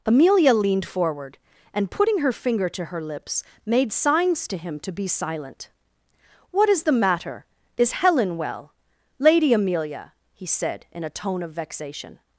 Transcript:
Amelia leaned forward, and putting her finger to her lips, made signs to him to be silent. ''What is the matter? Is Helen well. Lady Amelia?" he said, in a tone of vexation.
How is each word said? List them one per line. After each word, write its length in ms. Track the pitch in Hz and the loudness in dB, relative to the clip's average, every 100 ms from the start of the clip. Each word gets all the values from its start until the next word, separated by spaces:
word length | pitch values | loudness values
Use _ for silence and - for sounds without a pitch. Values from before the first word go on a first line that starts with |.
Amelia 480 | - 240 349 403 302 | 4 6 6 6 6
leaned 320 | 226 202 196 | 4 2 -2
forward, 520 | 180 185 165 147 139 - _ _ _ | -2 -2 -2 -2 -12 -16 _ _ _
and 180 | 202 196 | -4 -4
putting 280 | - 415 415 | 0 2 2
her 120 | 277 | 0
finger 380 | - 254 226 180 | -2 -2 -2 -2
to 160 | - | -4
her 160 | 160 175 | -8 -6
lips, 420 | 156 147 - - - _ | -8 -10 -8 -8 -10 _
made 280 | - 233 254 | 0 0 0
signs 540 | - 294 311 359 320 - | -2 0 2 2 -2 -4
to 100 | 175 | -8
him 220 | 165 151 | -6 -8
to 120 | - | -8
be 160 | 165 196 | -6 -4
silent. 640 | - 160 160 135 - - _ _ _ _ _ _ _ _ | -4 -4 -6 -8 -14 -20 _ _ _ _ _ _ _ _
''What 160 | 370 415 | 2 4
is 140 | 381 | 4
the 80 | 320 | 2
matter? 540 | 247 196 170 160 120 _ _ _ - | 2 2 0 -4 -12 _ _ _ 0
Is 140 | 240 | 0
Helen 440 | - 359 311 196 165 | 4 2 4 0 -2
well. 360 | 139 110 147 _ _ _ _ _ | -4 -6 -14 _ _ _ _ _
Lady 340 | 285 330 302 | 4 4 4
Amelia?" 600 | 220 196 175 151 135 78 _ _ | 2 2 0 -4 -8 -14 _ _
he 120 | _ 180 | _ -10
said, 400 | - 160 101 - | -4 -4 -6 -10
in 120 | 170 | -10
a 60 | 156 | -8
tone 320 | - 185 185 | -6 -6 -4
of 100 | 170 | -6
vexation. 680 | 156 156 - 147 143 82 135 _ | -8 -10 -10 -10 -12 -16 -18 _